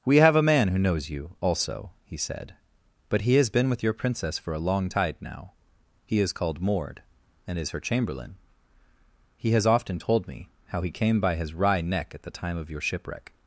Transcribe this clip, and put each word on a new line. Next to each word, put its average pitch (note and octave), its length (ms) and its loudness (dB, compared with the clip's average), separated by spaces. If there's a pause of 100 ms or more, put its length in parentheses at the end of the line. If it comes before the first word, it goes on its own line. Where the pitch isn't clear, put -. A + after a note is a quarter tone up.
"We C#3 140 6
have D#3 180 8
a D#3 60 6
man D3 280 4
who F#2 100 2
knows F2+ 300 0
you D2 320 -8
also," C#2 500 -2 (120)
he - 140 -12
said, - 380 -8 (520)
"but G#2 140 0
he B2 140 4
has C3+ 160 4
been B2+ 180 2
with B2 140 -2
your A2 100 0
princess A2 460 -4
for E2 140 -6
a D#2 60 -4
long F#2 300 0
tide F2+ 320 -2
now. - 340 -14 (520)
He G#2+ 140 0
is F#2+ 120 2
called E2 300 -4
Mord, F2+ 400 -4 (440)
and F2 120 -4
is D#2 140 -4
her D2 100 -6
chamberlain. E2 560 -4 (1000)
He A2+ 160 0
has G#2+ 140 4
often A2 340 2
told A2+ 300 0
me - 220 -14 (160)
how F2+ 160 -2
he F2 100 -2
came A2 280 2
by F#2 140 2
his D#2+ 200 -4
wry F#2 280 2
neck F2 320 -2
at - 80 -14
the - 80 -10
time E2+ 280 -6
of D#2 120 -8
your D2 100 -6
shipwreck." - 520 -6 (140)